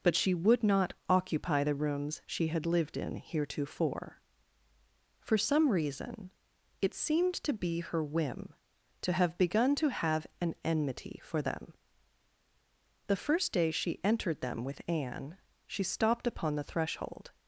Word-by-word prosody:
But 175 -3 +5
she 185 +2 +4
would 220 +7 +4
not 195 -3 +3
occupy 160 -5 +2
the 145 0 +1
rooms 145 +1 -2
she 165 - -1
had 160 0 -2
lived 170 -2 +1
in - - -4
heretofore. 145 -2 -3 1.0
For 220 - +2
some 285 +8 +4
reason 180 - -2 0.5
it - - +1
seemed 350 +3 +3
to 290 - -1
be 170 -5 -2
her 165 -1 -2
whim 150 -2 -3 0.5
to 180 - 0
have 175 -1 +2
begun 220 +10 +4
to 300 +1 +2
have 160 - -1
an 170 -2 -1
enmity 155 -5 -2
for - - -2
them. - - -5 1.3
The 200 - +3
first 315 - +1
day 165 -4 +2
she 165 +1 -2
entered 205 -6 +1
them 125 -2 -4
with 140 +2 -6
Anne 150 0 -4 0.3
she 195 - -2
stopped 220 +6 +2
upon 160 -10 -1
the 145 - -2
threshold. 160 +2 -4
170 Hz, 150 wpm, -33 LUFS, 155-205 Hz, 1.3 s, But